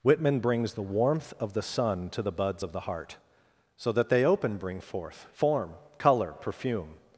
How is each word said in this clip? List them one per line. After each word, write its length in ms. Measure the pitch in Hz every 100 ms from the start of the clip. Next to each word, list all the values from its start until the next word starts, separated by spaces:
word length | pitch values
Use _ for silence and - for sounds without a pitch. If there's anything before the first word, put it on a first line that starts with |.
Whitman 360 | 127 151 147 139
brings 340 | 117 120 113
the 80 | -
warmth 520 | 98 101 127 156 - -
of 140 | 110
the 80 | 101
sun 480 | - - 117 92 90
to 120 | -
the 100 | 98
buds 340 | 87 98 92
of 100 | 92
the 80 | 87
heart, 360 | - 85 - - _ _ _ _ _ _
so 140 | 120
that 160 | 113 117
they 160 | 127
open 320 | 135 196 123 101
bring 240 | 92 92
forth 460 | - 95 80 - -
form, 400 | - 151 147 87 82 - _
color, 340 | 147 123 90
perfume. 640 | 73 - - 131 113 78 80 _